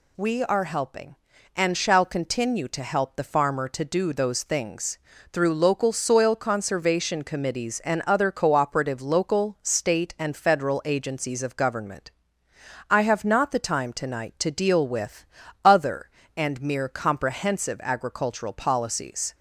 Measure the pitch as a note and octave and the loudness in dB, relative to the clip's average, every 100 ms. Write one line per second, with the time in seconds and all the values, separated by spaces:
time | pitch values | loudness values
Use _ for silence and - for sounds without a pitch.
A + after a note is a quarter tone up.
0 | _ - G#3+ A#3+ B3 G3+ F3 D#3 C3+ - | _ -4 -2 -2 0 0 0 -4 -4 -10
1 | D3 D3 _ _ _ - F#3 F3+ - F#3+ | -16 -20 _ _ _ -2 0 0 4 4
2 | F3+ F3+ E3 - A#3+ A#3 B2+ - B2 D3+ | 4 -2 -4 -2 -2 -2 -4 -8 -2 -2
3 | C3+ - C#3 D#3 C#3+ C3+ C3 - D3 F3 | -2 -4 -2 2 2 0 -4 -6 -4 -2
4 | F#3 C#3+ B2+ A#2+ - D3+ A2 - - - | -2 0 -2 -2 -4 -4 -4 -8 -8 -10
5 | _ - - F3 E3+ D#3 F3 G3 A3+ A3 | _ -20 -10 0 0 4 4 4 0 0
6 | - A3+ A3 A3 A3+ G3+ - F#3 E3 E3 | 4 4 4 2 -2 -2 -2 0 2 0
7 | - D#3+ C#3+ D3 C#3 B2 A#2 - - E3 | -2 -6 -6 -4 -4 -4 -8 -8 -4 -4
8 | - G3 G3 - D#3+ D3 C#3+ D#3 D3 C3 | 0 0 0 2 4 4 4 0 -2 -4
9 | C3+ E3 F#3+ G#3 G#3 G3+ - - F#3 E3 | 0 0 2 0 0 -6 -4 -2 0 0
10 | E3+ - D#3 D3 E3+ D3+ C#3 C#3 D#3 C#3+ | -2 -4 -6 -2 2 2 2 -2 -2 -4
11 | C3+ C3 C3 B2 B2+ - C3 A#2 G2+ F2+ | -4 -8 -8 -6 -8 -2 -2 -2 -10 -14
12 | - _ _ _ _ _ - - - G#3 | -20 _ _ _ _ _ -20 -20 0 2
13 | G#3+ G#3 G#3 A3+ C#4+ B3+ - D3 B2 - | 4 2 2 2 2 -2 -2 -4 -4 -8
14 | C3 A#2+ A2+ _ E3 D3 F#3+ F3 C3+ A#2+ | -8 -8 -10 _ -6 0 2 2 2 -2
15 | G#2 - _ - - _ G3 G3 C#3+ D2+ | -6 -10 _ -20 -20 _ 8 8 4 -6
16 | - _ _ - D3 C3+ C#3+ C#3 C3+ - | -12 _ _ -4 -2 -2 -2 -2 -4 -2
17 | E3 D3 C3 B2+ G3+ G3 - G#2+ - B2+ | -2 0 -2 0 -2 -2 -4 -6 -4 -4
18 | B2 - C3 - A2 - - B2+ A#2 - | -4 -4 -6 -4 -10 -4 0 0 0 -6
19 | C2 - - _ | -8 -8 -8 _